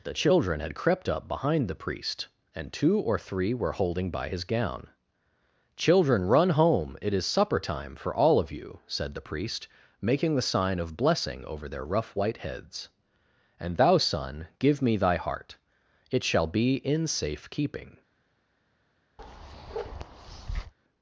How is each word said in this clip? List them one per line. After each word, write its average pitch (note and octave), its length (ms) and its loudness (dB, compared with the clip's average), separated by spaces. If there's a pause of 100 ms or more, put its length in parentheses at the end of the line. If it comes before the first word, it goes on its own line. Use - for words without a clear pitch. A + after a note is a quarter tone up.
The C#2+ 100 -8
children G#2+ 480 2
had D#2 120 -4
crept - 340 0
up D#2 200 -2
behind C#3 400 0
the E2 80 -4
priest, - 520 -8 (280)
and D2 180 -8
two F#3+ 260 2
or G#2 200 0
three F#2+ 340 -2
were G2+ 200 -2
holding F2+ 360 0
by C2+ 200 -4
his F2+ 160 -6
gown. G#2+ 440 -4 (880)
"Children, C#3 500 4
run D3 240 6
home: C3 520 4
it G2+ 100 0
is F#2+ 140 0
supper F#3+ 340 2
time C#2 360 -6
for - 180 -6
all C#3 260 4
of D#2 100 -4
you," - 360 -12
said D2 300 -6
the D2 100 -12
priest, E2+ 420 -6 (320)
making D3 360 0
the B2+ 140 0
sign F#2+ 280 0
of E2+ 200 -6
blessing F2+ 480 0
over D2+ 220 -8
their C2+ 160 -8
rough F#2+ 320 -4
white G#2 220 -2
heads. - 540 -12 (680)
"And F2 200 -4
thou, E3 180 6
son, D2 520 -2 (120)
give C#3 220 4
me A2+ 160 4
thy F2+ 180 4
heart. - 400 -6 (560)
It C3 120 0
shall E2+ 220 2
be A#2 380 2
in D#3+ 240 0
safe - 420 -4
keeping." - 460 -6 (3000)